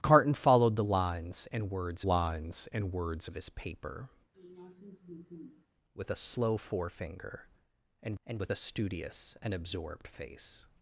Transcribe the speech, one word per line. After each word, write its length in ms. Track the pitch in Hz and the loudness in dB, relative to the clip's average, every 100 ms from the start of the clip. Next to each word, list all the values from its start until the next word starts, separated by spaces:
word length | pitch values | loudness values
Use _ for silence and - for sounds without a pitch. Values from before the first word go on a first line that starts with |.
Carton 320 | - 151 135 | 10 8 8
followed 420 | 147 143 123 117 | 4 8 8 8
the 80 | 110 | 4
lines 640 | 104 95 90 87 82 - - | 2 2 2 -2 -4 -4 -4
and 180 | 117 101 | -4 -4
words 360 | 95 90 82 | -4 -4 0
lines 680 | 95 87 85 80 80 - - | 4 4 4 -2 -4 -4 -4
and 200 | 113 98 | -4 -2
words 380 | 92 85 82 - | -2 -2 -2 -6
of 60 | |
his 140 | - - | -4 -6
paper, 600 | - - - - - 135 _ _ 190 180 180 180 180 202 180 180 165 - 170 139 - _ _ _ | -4 -10 -8 -10 -10 -14 _ _ -20 -20 -18 -18 -18 -20 -20 -16 -16 -16 -16 -16 -18 _ _ _
with 140 | - 95 | -12 -6
a 60 | |
slow 420 | 98 - - 113 110 | 0 2 2 2 0
forefinger, 920 | - 98 85 - 82 87 - - - _ _ _ _ _ | -2 -4 -4 -8 -10 -10 -12 -14 -18 _ _ _ _ _
and 160 | 120 104 | -8 -8
and 160 | - 117 | -8 -8
with 140 | 95 | -2
a 40 | |
studious 800 | 98 - - 101 90 - - - - | -2 0 -2 -4 -4 -6 -4 -4 -4
and 120 | 113 | -6
absorbed 540 | 92 85 90 78 78 - | -4 -4 -4 -6 -12 -14
face. 600 | - - - - - - _ | -12 -12 -6 -6 -6 -10 _